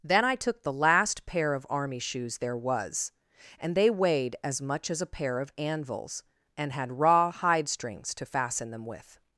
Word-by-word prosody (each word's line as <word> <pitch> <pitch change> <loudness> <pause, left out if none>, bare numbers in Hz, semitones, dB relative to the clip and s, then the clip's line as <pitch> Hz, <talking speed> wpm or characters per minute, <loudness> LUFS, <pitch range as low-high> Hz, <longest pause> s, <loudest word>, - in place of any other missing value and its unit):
Then 195 +8 +5
I 260 +1 +3
took 235 -1 -3
the 145 - -2
last 165 +8 +5
pair 155 -5 0
of 140 +1 -6
army 140 -3 -3
shoes 120 -1 -5
there 120 0 -3
was, 130 +2 -2 0.5
and 165 +2 -4
they 205 +4 +7
weighed 165 - +1
as 140 -2 -2
much 140 +5 -3
as 170 0 -2
a 180 - -5
pair 130 -6 -3
of 140 +2 -6
anvils, 150 -2 -5 0.3
and 145 -1 -3
had 130 -2 -6
raw 170 +2 +7
hide 170 -4 +2
strings - - -4
to - - -9
fasten 120 -3 -2
them 115 0 -11
with. 115 -1 -14
145 Hz, 190 wpm, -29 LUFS, 130-170 Hz, 0.5 s, they